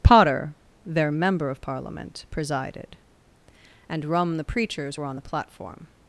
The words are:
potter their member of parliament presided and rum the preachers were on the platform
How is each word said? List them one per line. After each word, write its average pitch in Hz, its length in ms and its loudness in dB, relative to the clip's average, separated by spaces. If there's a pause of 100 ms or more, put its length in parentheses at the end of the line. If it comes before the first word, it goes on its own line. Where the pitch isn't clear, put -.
potter 151 520 8 (280)
their 156 280 0
member 160 400 0
of 135 100 -10
parliament - 680 -10
presided 143 680 -8 (920)
and 160 160 -4
rum 170 320 0
the 156 80 -6
preachers 156 520 -6
were 147 100 -8
on 135 120 -8
the 135 60 -12
platform - 680 -10 (220)